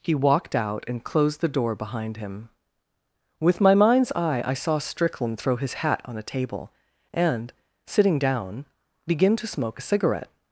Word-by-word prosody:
He 165 Hz, -, 0 dB
walked 140 Hz, +3 st, +2 dB
out 105 Hz, -2 st, -2 dB
and 120 Hz, -1 st, -6 dB
closed 150 Hz, -1 st, +1 dB
the 165 Hz, -, +3 dB
door 120 Hz, -7 st, -1 dB
behind 110 Hz, +1 st, -7 dB
him. 105 Hz, +1 st, -10 dB, 0.9 s
With 175 Hz, +5 st, +2 dB
my 195 Hz, -1 st, +8 dB
mind's 235 Hz, +5 st, +6 dB
eye 160 Hz, -7 st, 0 dB
I 130 Hz, -, -1 dB
saw 155 Hz, +3 st, -1 dB
Strickland 125 Hz, -8 st, -2 dB
throw 130 Hz, -, 0 dB
his 130 Hz, +1 st, -5 dB
hat 155 Hz, -, 0 dB
on 120 Hz, -3 st, -9 dB
a 110 Hz, -, -8 dB
table, 130 Hz, +2 st, -6 dB, 0.4 s
and, 130 Hz, -9 st, -1 dB, 0.3 s
sitting 200 Hz, -7 st, +3 dB
down, 130 Hz, -3 st, -2 dB, 0.4 s
begin 190 Hz, +5 st, +4 dB
to 225 Hz, -, -6 dB
smoke 125 Hz, -, -5 dB
a -, -, -8 dB
cigarette. 205 Hz, 0 st, 0 dB
140 Hz, 170 wpm, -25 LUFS, 115-170 Hz, 0.9 s, my